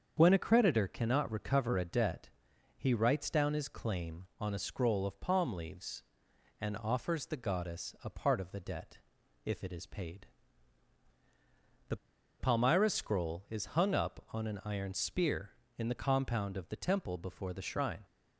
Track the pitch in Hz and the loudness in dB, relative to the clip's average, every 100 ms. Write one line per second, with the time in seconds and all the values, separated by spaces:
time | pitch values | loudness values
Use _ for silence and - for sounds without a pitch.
0 | _ - 170 190 - 233 214 113 98 - | _ 6 6 6 6 6 6 4 0 0
1 | 113 131 110 107 - 139 123 95 87 123 | 2 2 0 -4 2 2 4 0 0 2
2 | 104 - - _ _ _ _ _ 131 113 | 0 -2 -14 _ _ _ _ _ 0 2
3 | 113 147 - 156 147 151 139 - 113 92 | 2 2 0 0 0 0 -4 -6 -2 -2
4 | 82 82 92 _ 107 101 - - 123 101 | -4 -8 -14 _ -4 -4 -6 0 2 2
5 | 95 - - 185 156 92 82 87 - - | -2 -4 0 0 0 -2 -6 -8 -12 -12
6 | _ _ _ _ _ _ 107 101 110 120 | _ _ _ _ _ _ -4 -4 -2 -2
7 | - 160 - 143 110 92 87 85 - - | -2 -4 -4 -4 -2 -2 -2 -6 -10 -10
8 | - - 143 117 90 101 87 80 - - | -12 -2 0 0 -2 -8 -6 -8 -8 -20
9 | _ _ _ _ - 107 92 87 - - | _ _ _ _ -6 -4 -4 -8 -8 -8
10 | 85 95 - _ _ _ _ _ _ _ | -8 -10 -18 _ _ _ _ _ _ _
11 | - _ _ _ _ _ _ _ _ 120 | -20 _ _ _ _ _ _ _ _ -8
12 | _ _ _ _ 131 117 123 170 214 - | _ _ _ _ 2 4 4 4 2 0
13 | - 98 82 85 - 110 - 160 202 143 | 0 0 0 -4 -6 -8 -2 0 2 2
14 | 87 - - 113 110 104 104 101 98 98 | 0 -4 -8 -4 -4 -4 -4 -2 -2 -4
15 | - - 165 85 - _ _ - 117 120 | -4 0 0 0 -4 _ _ -6 -4 -2
16 | - 135 131 117 101 92 87 - - 196 | 0 0 2 -2 -2 -4 -8 -6 -2 -2
17 | 104 87 90 - 95 90 - - 135 87 | -2 -4 -6 -6 -6 -4 -6 -2 -2 -4
18 | - _ _ | -12 _ _